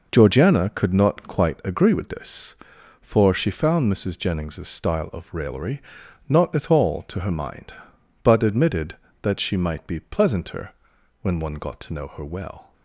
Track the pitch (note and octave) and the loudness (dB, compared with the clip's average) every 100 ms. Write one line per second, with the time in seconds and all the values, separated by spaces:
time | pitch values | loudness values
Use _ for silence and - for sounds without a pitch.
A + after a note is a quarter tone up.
0 | _ A#2+ G#2+ A#2+ F#3 B2 F#2 - F#2+ F#2+ | _ 6 6 6 4 4 0 -2 0 4
1 | G2+ - - - E2+ D2 F#2+ F2+ G#3 C#3 | 2 0 -8 0 0 0 -8 2 2 2
2 | - - - - - - - - - _ | -4 -12 -12 -12 -12 -16 -20 -20 -20 _
3 | _ G#2+ G2 F2+ G#2+ - D#3 E3+ A#2+ F#2+ | _ 4 4 4 -2 0 0 2 0 0
4 | F#2 E2+ F#2+ D#2+ D2+ D#2+ D#2+ - F2+ D#2+ | -4 -4 -4 -4 -6 -10 -10 -4 -2 -2
5 | D#2+ - - E2 C#2+ C2 E2+ C#3 - - | -4 -10 -10 -8 -6 -6 -6 -8 -12 -20
6 | - _ - D3+ F3 D#3 - D#3+ F#2 C#2+ | -20 _ 0 2 2 -2 2 2 4 -2
7 | - - G2 D#2+ C#2+ - - - - _ | -6 -6 -4 -4 -6 -10 -20 -20 -20 _
8 | _ _ - A2+ A2 G#2+ D#3+ F2 D#2 - | _ _ 4 4 4 2 0 0 -6 -10
9 | _ _ G#2 G2 - G2 F2 D#2 - E2 | _ _ -4 -2 -2 -2 -2 -4 -6 -8
10 | _ - G3+ G2+ - F2 - _ _ _ | _ 0 2 0 -4 -10 -12 _ _ _
11 | _ _ G2 E2+ D#2 D2+ D2 - - D#2 | _ _ -4 -4 -4 -6 -10 -12 -10 -10
12 | C#2+ - D2+ F2+ F2 - - _ | -10 -10 -10 -10 -10 -14 -20 _